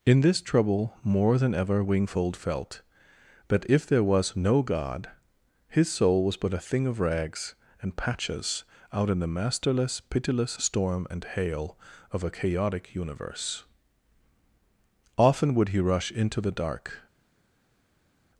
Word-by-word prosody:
In 130 +1 +7
this 175 +4 +5
trouble 110 - +2
more 105 +4 +4
than 130 -2 +2
ever 100 +2 +1
Wingfold 95 -2 0
felt - - -6 0.7
that 100 +2 +1
if 145 +4 +5
there 130 -6 +4
was 95 -1 +2
no 105 +10 +4
God, 70 - -4 0.6
his 165 +1 +3
soul 95 - +4
was 95 -1 0
but 95 -2 -2
a - - -4
thing 130 +7 -1
of 120 -3 -3
rags 80 -3 -2 0.3
and - - -7
patches - - -3 0.3
out 105 0 0
in 95 - 0
the 85 - -2
masterless 125 - 0
pitiless 125 -2 -1
storm 90 -3 -1
and 85 0 -8
hail 80 -5 -4 0.4
of 100 -3 -4
a 85 - -3
chaotic 90 +1 -3
universe. 80 -6 -6 1.5
Often 135 +3 +5
would 110 -4 +4
he 100 0 0
rush 90 -1 +1
into 110 -1 -1
the 100 - 0
dark 80 -6 -6
100 Hz, 140 wpm, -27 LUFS, 90-125 Hz, 1.5 s, In